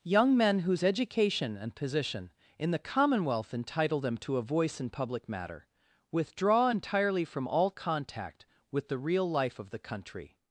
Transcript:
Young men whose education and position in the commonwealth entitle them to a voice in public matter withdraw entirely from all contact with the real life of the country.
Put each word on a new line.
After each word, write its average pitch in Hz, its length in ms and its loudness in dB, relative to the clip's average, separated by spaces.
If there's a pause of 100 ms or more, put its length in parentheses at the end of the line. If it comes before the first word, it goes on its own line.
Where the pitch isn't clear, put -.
Young 226 320 6
men 208 240 6
whose 180 240 2
education 196 720 2
and 107 200 -8
position 131 560 -4 (260)
in 165 140 -2
the 165 80 0
commonwealth 190 720 0
entitle 151 460 0
them 127 180 -2
to 135 200 -2
a 123 40 0
voice 151 380 -2
in 127 100 -6
public 123 400 -6
matter 87 380 -8 (440)
withdraw 208 580 2
entirely 202 540 0
from 135 240 -6
all 170 220 2
contact 139 800 -6 (240)
with 139 160 -2
the 139 100 -2
real 175 320 -2
life 135 300 -2
of 98 100 -12
the 113 80 -10
country. 95 600 -10 (140)